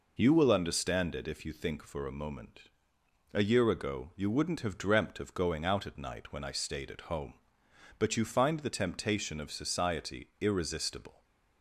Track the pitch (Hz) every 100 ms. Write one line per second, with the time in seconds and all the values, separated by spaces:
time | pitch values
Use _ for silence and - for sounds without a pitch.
0 | _ - 113 165 139 98 85 - - 90
1 | 85 67 76 76 80 - 85 73 - -
2 | 67 69 76 67 57 - - _ _ _
3 | _ _ _ - 104 120 117 82 69 67
4 | 71 - 98 123 160 160 110 87 95 107
5 | 82 - 85 - 87 78 82 98 80 73
6 | 67 57 - 73 69 - - 73 65 -
7 | - 82 67 - _ _ _ _ - -
8 | 107 - 110 - 135 160 120 - 92 82
9 | 110 107 - 76 73 - - - 90 80
10 | - 64 - _ 104 95 78 78 - -
11 | - _ _ _ _ _